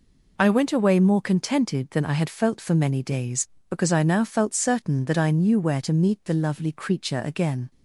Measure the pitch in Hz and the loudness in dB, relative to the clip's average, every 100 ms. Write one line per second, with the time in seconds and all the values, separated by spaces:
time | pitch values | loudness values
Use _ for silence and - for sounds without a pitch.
0 | _ _ _ - 202 220 277 277 202 185 | _ _ _ 2 2 4 0 2 4 4
1 | 185 202 - 185 - 285 240 139 131 156 | 4 2 2 -2 0 -2 0 -4 -2 -4
2 | 147 147 160 - 226 220 - 165 143 135 | -2 -2 -2 -2 -2 -2 0 0 2 -2
3 | 131 135 123 123 - - _ 180 170 165 | -4 -4 -4 -6 -8 -12 _ -4 0 2
4 | 156 185 226 - 214 - - 247 - 139 | 2 2 0 -2 -2 -2 -2 -2 -2 -2
5 | 131 160 156 156 190 226 165 139 - 160 | 0 0 2 2 2 2 0 -2 0 2
6 | 190 214 - 160 156 147 156 - - 185 | 2 0 -2 -2 -2 -2 -6 -6 -4 -4
7 | - 131 117 151 165 131 123 _ | -2 -6 -6 -2 -2 -2 -8 _